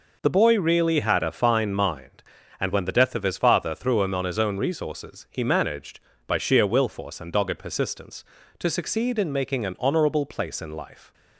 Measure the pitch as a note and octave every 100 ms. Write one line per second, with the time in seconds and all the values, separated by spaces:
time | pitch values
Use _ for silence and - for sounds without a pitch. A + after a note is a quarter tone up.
0 | _ _ D3 E3+ A3+ A3+ E3 E3+ E3 D#3+
1 | G#2+ F#2 E2 - A#2+ A2+ G#2+ G2 G2 C#2
2 | B1+ - - - _ - F#2+ G2 F2+ G2+
3 | B2+ A2+ F#2+ - B2 G#2+ E2 D#2+ B2+ A2+
4 | F#2+ F#2 F2+ F2 G#2+ G2 F2+ F2+ D#2+ D#2
5 | E2 - - - A#2+ F3+ G#2+ D2 - -
6 | _ _ - E2+ - B2+ G#2 A#2+ B2 -
7 | C#2+ - E2+ G2+ F#2 - F2+ - B2+ -
8 | - - - - - _ E3+ D#3+ - A3+
9 | A#3+ A3 F3 C#3 C3+ C3 G2+ F#2 C3 D#3+
10 | D3+ D3+ D3 - E2+ - D#2 D#2 C#2 -
11 | - _ _